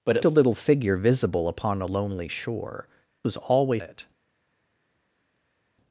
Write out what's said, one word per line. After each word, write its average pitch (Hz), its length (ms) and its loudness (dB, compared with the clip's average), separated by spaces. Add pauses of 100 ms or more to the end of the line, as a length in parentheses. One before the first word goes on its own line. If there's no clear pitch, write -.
But 117 140 2
it - 80 0
a 175 40 6
little 135 260 4
figure 120 420 2
visible 92 520 0
upon 98 340 -4
a 90 40 -4
lonely 98 420 -4
shore, - 580 -10 (380)
was 110 100 -2
always 127 480 0
it. - 280 -12 (1800)